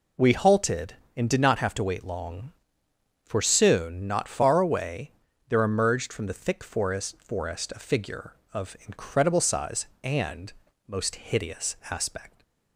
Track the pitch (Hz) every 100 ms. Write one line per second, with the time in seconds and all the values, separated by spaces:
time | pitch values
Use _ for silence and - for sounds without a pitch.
0 | _ - 127 120 190 196 - 85 78 -
1 | _ - 120 131 139 117 110 - 95 90
2 | 90 87 85 87 131 _ _ _ _ _
3 | _ _ _ 110 - - 208 107 82 87
4 | 98 101 - - 139 165 180 104 87 87
5 | 147 _ _ _ _ 113 110 107 113 123
6 | - - 104 - - 196 - - 95 95
7 | - - - 101 80 85 - - - 131
8 | 98 - - _ _ 107 95 - - -
9 | - - 151 175 - 71 71 - - _
10 | 131 143 82 82 98 - _ _ - 98
11 | - - - 117 85 - - - - 90
12 | - - - _ _ _ _